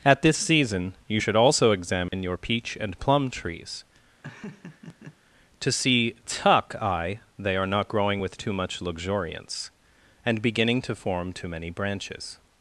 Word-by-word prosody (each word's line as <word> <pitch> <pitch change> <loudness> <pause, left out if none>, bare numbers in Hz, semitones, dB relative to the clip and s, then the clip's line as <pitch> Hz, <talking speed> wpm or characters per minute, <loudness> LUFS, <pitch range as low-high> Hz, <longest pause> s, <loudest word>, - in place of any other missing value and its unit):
At 140 -1 +6
this 155 -2 +6
season 105 - +2
you 110 0 0
should 110 0 0
also 115 0 +7
examine 90 0 -2
your 90 -1 -4
peach 115 +5 -3
and 95 -5 -6
plum 140 -1 +3
trees, 85 -7 -9 1.8
to 135 - 0
see 120 0 +3
tuck - - +3
eye 90 +5 -3 0.2
they 100 -1 -1
are 95 0 0
not 100 +1 0
growing 100 -2 0
with 95 -1 -5
too 110 - -5
much 95 -1 -4
luxuriance, 90 +3 -5 0.5
and 115 -2 0
beginning 115 +2 +2
to 120 - -5
form 90 -2 -5
too 90 - -10
many 85 0 -9
branches. 100 +1 -6
100 Hz, 150 wpm, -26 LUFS, 90-115 Hz, 1.8 s, also